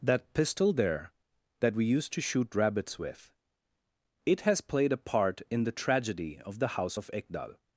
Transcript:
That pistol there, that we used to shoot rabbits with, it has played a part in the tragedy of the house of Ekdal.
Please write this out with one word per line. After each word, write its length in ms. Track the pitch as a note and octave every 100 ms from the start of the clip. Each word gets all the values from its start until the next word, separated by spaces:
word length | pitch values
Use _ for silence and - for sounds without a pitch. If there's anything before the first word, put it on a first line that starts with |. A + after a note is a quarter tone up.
That 300 | B2+ B2+ _
pistol 400 | - D#3 - G3
there, 380 | C#3+ G2 D#2 D#2+ _ _ _ _ _
that 160 | A#2+
we 100 | A2
used 260 | A2+ C3+ -
to 80 | -
shoot 340 | - B2+ A#2+
rabbits 420 | G#2 G#2+ G#2 - -
with, 340 | D2+ - - _ _ _ _ _ _ _ _ _
it 160 | - F#3
has 180 | G#3 G3
played 320 | - C#3 C#3
a 60 | C3
part 460 | - A2+ F#2+ F#2 -
in 120 | A#2
the 80 | A#2
tragedy 720 | - - C3 A2+ F2 E2 D2+
of 140 | - G#2+
the 120 | B2+
house 280 | - F#2
of 160 | - -
Ekdal. 460 | G#2 - E2 A#1 - _